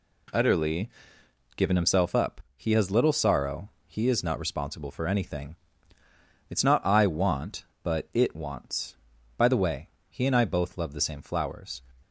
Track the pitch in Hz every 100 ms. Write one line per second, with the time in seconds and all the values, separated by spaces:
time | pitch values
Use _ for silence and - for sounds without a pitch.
0 | _ _ - 110 123 90 78 80 113 -
1 | - - _ _ _ - 87 90 85 92
2 | 87 123 87 - - _ 113 110 92 101
3 | 151 147 107 82 69 71 104 _ _ -
4 | 120 117 87 69 82 - 73 - 71 -
5 | 82 101 87 73 71 78 _ _ _ _
6 | _ _ _ _ _ 110 135 147 95 104
7 | 104 78 95 69 80 - _ _ 87 80
8 | - 113 123 - 73 69 - - - -
9 | _ _ _ - 123 123 90 71 78 _
10 | _ - 131 123 110 90 87 - 80 73
11 | - 71 - 85 73 - - - - -
12 | _